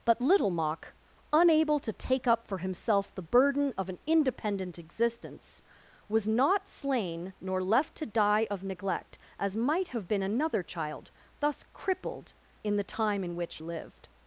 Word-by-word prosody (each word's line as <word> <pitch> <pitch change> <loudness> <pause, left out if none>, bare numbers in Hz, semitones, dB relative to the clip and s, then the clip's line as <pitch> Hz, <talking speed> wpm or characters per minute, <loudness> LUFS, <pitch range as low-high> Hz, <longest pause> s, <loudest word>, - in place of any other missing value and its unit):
But 230 +1 +3
Little 335 - +5
Mok, 160 -3 -2 0.4
unable 310 -1 +6
to 220 -5 -4
take 260 +3 -1
up 230 -1 +3
for 195 - -3
himself 195 +3 0
the 190 - -6
burden 275 - +4
of 190 -1 -3
an 185 - -6
independent 210 - +1
existence, 230 +8 -3 0.5
was 220 0 +2
not 270 - +3
slain 190 - -2
nor 185 0 -2
left 230 +11 +2
to 310 - -3
die 215 0 +3
of 195 -2 -3
neglect 195 0 -4 0.2
as 200 0 -1
might 305 +11 +1
have 230 -7 -5
been 205 0 +1
another 235 +12 +1
child - - -6 0.3
thus 295 -1 0
crippled 375 0 -4 0.3
in 205 -1 +1
the 205 - +1
time 205 -1 -1
in 175 -1 -4
which 175 -1 -4
lived. 165 0 -9
220 Hz, 160 wpm, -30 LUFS, 190-275 Hz, 0.5 s, unable